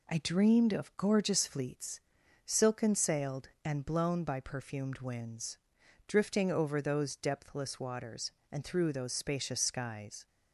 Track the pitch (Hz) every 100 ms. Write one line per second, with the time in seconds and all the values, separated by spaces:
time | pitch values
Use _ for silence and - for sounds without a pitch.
0 | - 160 - 175 214 233 233 - - -
1 | 196 214 - 185 - 139 127 - - -
2 | _ _ _ _ - - 220 220 220 202
3 | - 151 139 135 - _ 156 147 143 160
4 | 170 175 156 135 - 139 - 139 135 131
5 | 127 120 117 113 - - _ _ _ _
6 | - 208 208 214 185 160 151 147 143 147
7 | 143 - 147 139 - 143 135 - 131 123
8 | 123 117 - _ _ 147 - 180 165 135
9 | 123 - - 139 - 120 - - 120 107
10 | 104 - - _ _